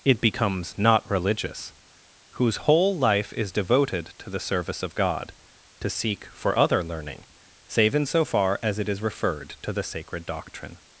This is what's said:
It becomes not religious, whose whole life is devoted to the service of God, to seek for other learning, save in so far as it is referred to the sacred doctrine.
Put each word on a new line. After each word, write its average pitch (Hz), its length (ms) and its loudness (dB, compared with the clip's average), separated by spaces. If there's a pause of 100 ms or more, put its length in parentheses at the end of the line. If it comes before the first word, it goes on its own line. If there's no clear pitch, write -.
It 127 160 4
becomes 98 580 0
not 110 320 4
religious, 98 640 -2 (580)
whose 117 260 0
whole 175 420 2
life 107 360 2
is 101 180 -4
devoted 104 680 0
to - 100 -14
the 95 120 -4
service 90 420 -4
of 87 120 -6
God, 87 380 -2 (480)
to 117 80 -2
seek - 440 -4
for - 260 0
other 127 240 2
learning, 80 420 -8 (420)
save 110 280 4
in 147 100 2
so 165 200 2
far 98 380 0
as 104 160 0
it 101 100 -2
is 101 120 -2
referred 90 640 -4
to 104 100 -4
the 95 100 -2
sacred 85 440 -8
doctrine. 80 520 -10 (220)